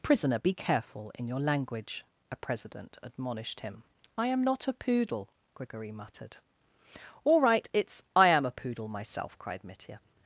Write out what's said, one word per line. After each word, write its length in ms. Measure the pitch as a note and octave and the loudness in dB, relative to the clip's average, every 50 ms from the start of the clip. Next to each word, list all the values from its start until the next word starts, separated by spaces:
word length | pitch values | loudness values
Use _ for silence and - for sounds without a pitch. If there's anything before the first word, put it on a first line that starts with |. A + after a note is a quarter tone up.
"Prisoner, 380 | - - D4 - - C#3 B2 A2 | 4 4 4 4 4 0 0 2
be 140 | - F3+ F#3+ | 2 0 0
careful 580 | - - - D#3 A#2 - - - G#2+ G#2+ G#2+ - | 0 0 0 0 0 0 -4 -14 -12 -12 -12 -10
in 100 | - A#2+ | -8 -6
your 120 | A#2 B2 C3+ | -4 -4 -2
language," 640 | C#3+ D3+ D3 C#3+ C3 - A#2+ A2 G#2+ - - - - _ _ _ _ _ | 0 0 0 0 -2 -4 -6 -8 -8 -10 -12 -14 -14 _ _ _ _ _
a 40 | - | -14
President 640 | _ - - B2 A#2 - - - A2 G2 - - - - | _ -4 -4 -4 -4 -4 -10 -12 -14 -14 -14 -16 -16 -16
admonished 560 | A#2 _ - C3 B2+ A#2+ A2 A2 - - - | -14 _ -6 -6 -6 -6 -6 -8 -10 -10 -8
him. 240 | - G#2+ G2+ A2 - _ _ _ - _ _ | -10 -10 -10 -12 -20 _ _ _ -20 _ _
"I 100 | - A#3 | -4 -2
am 160 | B3+ B3+ C4 B3+ | 0 0 2 2
not 240 | C4 C4 - - | 0 0 0 -2
a 60 | C4+ B3+ | -4 -4
poodle," 560 | _ - - A#3+ A#3+ A#3 - - G#2+ F#2+ _ _ _ _ _ _ | _ 0 0 2 2 2 0 -2 -6 -6 _ _ _ _ _ _
Grigory 380 | - C#3 - - A2 A2 G#2+ | -14 -12 -10 -8 -10 -8 -8
muttered. 460 | G#2+ G#2+ G#2 G#2 - - A2 A2 - - _ _ _ _ _ _ _ _ _ - - - - - - - _ | -10 -10 -12 -14 -14 -16 -16 -16 -16 -20 _ _ _ _ _ _ _ _ _ -20 -20 -20 -20 -20 -20 -2 _
"All 160 | C#4+ D#4+ D#4+ | 6 6 8
right, 280 | C#4 A#3+ A3+ - - - - | 8 6 4 4 0 0 0
it's 280 | G#3 G3+ - - - _ _ _ | 0 0 0 -8 -14 _ _ _
I 120 | F#3 F#3+ F3+ | 8 8 10
am 160 | E3 D3 C#3 | 8 6 4
a 60 | B2+ | 0
poodle 360 | - - - B2+ A#2 - A2 | -4 -6 -8 -6 -6 -6 -6
myself," 500 | G#2+ G#2+ G2+ G#2+ - - - - - - | -6 -6 -8 -8 -6 -6 -6 -6 -8 -12
cried 260 | _ - - F#2 F#2 - | _ -10 -8 -8 -8 -10
Mitya. 360 | F#2 F#2+ - - - G#2 G#2 _ _ _ _ E2+ | -14 -14 -14 -14 -14 -14 -18 _ _ _ _ _